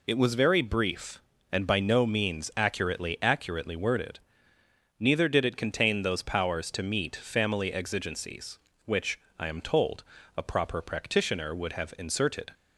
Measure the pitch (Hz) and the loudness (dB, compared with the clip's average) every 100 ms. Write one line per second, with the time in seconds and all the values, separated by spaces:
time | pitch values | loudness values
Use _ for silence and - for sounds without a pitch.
0 | - 131 123 117 143 185 117 117 104 - | 0 2 4 6 6 4 2 2 2 -2
1 | - - _ _ _ 95 92 101 98 117 | -12 -16 _ _ _ -2 2 2 6 4
2 | 120 107 101 80 - - 104 - 92 90 | 4 2 0 -2 -6 0 0 0 -2 0
3 | 87 - 113 143 - 82 80 82 104 120 | -4 0 2 2 -2 -6 -4 -2 0 0
4 | 82 - _ _ _ _ _ _ _ _ | -4 -12 _ _ _ _ _ _ _ _
5 | 117 151 165 139 123 - 113 - 110 104 | 2 4 4 4 2 -2 -4 2 2 4
6 | 95 90 - 104 90 85 - - 98 107 | 0 -2 0 0 2 -2 -4 -4 -2 -2
7 | 85 - - 120 107 104 95 92 87 98 | -4 -10 -4 0 2 0 -2 -4 -4 -4
8 | 85 76 - - - - _ _ - 101 | -4 -8 -10 -12 -14 -16 _ _ -2 -2
9 | - - _ - 80 78 - 156 120 - | -2 -8 _ -8 -6 -6 0 2 2 -2
10 | - - - - - 95 85 85 - 78 | -16 -20 -10 -8 -2 -2 -2 -4 -6 -8
11 | - 202 - 90 76 85 85 90 78 - | 0 0 0 -4 -4 -4 -6 -4 -8 -6
12 | 82 - 143 - - - _ | -6 0 0 0 -12 -18 _